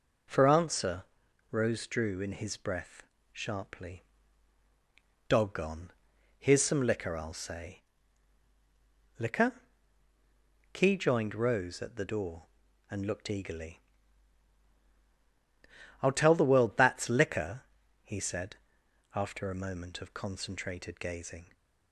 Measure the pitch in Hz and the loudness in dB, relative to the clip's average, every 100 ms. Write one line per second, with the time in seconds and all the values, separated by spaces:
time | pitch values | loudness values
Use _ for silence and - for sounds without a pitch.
0 | _ _ - - 135 156 165 - 95 85 | _ _ -2 6 8 6 4 -2 -2 -4
1 | - _ _ _ _ 110 113 113 - 127 | -10 _ _ _ _ 0 0 0 -4 -2
2 | 110 92 101 95 104 - - 87 - - | -2 -2 -6 -6 -8 -6 -4 -6 -8 -20
3 | - _ _ - - 101 - - 90 92 | -20 _ _ -12 -8 -6 -8 -12 -14 -14
4 | _ _ _ _ _ _ _ _ _ _ | _ _ _ _ _ _ _ _ _ _
5 | _ _ _ 123 104 - 80 80 90 _ | _ _ _ 2 2 -4 -6 -8 -12 _
6 | _ _ _ _ - 135 - 151 120 104 | _ _ _ _ 4 4 4 0 0 0
7 | 95 80 80 82 - 85 85 - _ _ | -4 -6 -8 -10 -10 -12 -12 -18 _ _
8 | _ _ _ _ _ _ _ _ _ _ | _ _ _ _ _ _ _ _ _ _
9 | _ - 117 - 240 - _ _ _ _ | _ -6 -4 2 0 0 _ _ _ _
10 | _ _ _ _ _ _ _ - 185 190 | _ _ _ _ _ _ _ 2 2 4
11 | 160 120 107 101 120 113 87 - 113 - | 0 0 -2 -2 0 0 -4 -8 -10 -8
12 | 98 107 92 80 - _ _ _ _ 104 | -4 -4 -4 -8 -18 _ _ _ _ -6
13 | 98 101 - 101 92 82 80 - _ _ | -4 -4 -4 -6 -6 -10 -10 -14 _ _
14 | _ _ _ _ _ _ _ _ _ _ | _ _ _ _ _ _ _ _ _ _
15 | _ _ _ _ _ _ - - - - | _ _ _ _ _ _ -20 -20 -20 0
16 | 135 131 156 170 139 131 117 - 127 - | 0 6 6 6 8 6 6 6 4 4
17 | - 123 147 - 80 123 - _ _ _ | -2 2 2 2 -4 -10 -16 _ _ _
18 | - 101 - 90 95 - _ _ _ _ | -10 -8 -6 -6 -8 -14 _ _ _ _
19 | _ 104 101 - 98 92 95 90 90 - | _ -6 -6 -6 -6 -6 -6 -8 -10 -12
20 | - - 104 92 - 92 - 90 - 87 | -14 -8 -8 -8 -8 -8 -8 -8 -10 -8
21 | 90 85 82 85 85 _ _ _ _ | -8 -8 -10 -16 -18 _ _ _ _